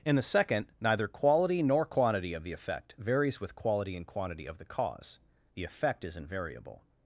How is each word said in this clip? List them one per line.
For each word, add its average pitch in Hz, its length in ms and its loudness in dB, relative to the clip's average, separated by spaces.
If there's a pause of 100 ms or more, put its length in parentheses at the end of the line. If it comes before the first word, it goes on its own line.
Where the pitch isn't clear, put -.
In 147 120 4
the 131 80 4
second, 120 420 2 (140)
neither 110 280 2
quality 175 540 4
nor 147 240 4
quantity 104 480 2
of 80 100 -6
the 85 100 -6
effect - 440 -8
varies 131 420 0
with 98 140 -8
quality 104 420 -2
and 85 120 -10
quantity 87 400 -6
of 80 100 -10
the 82 80 -18
cause: - 540 -4 (340)
the 92 100 -8
effect - 400 -2
is 85 140 -8
invariable. 78 680 -10 (220)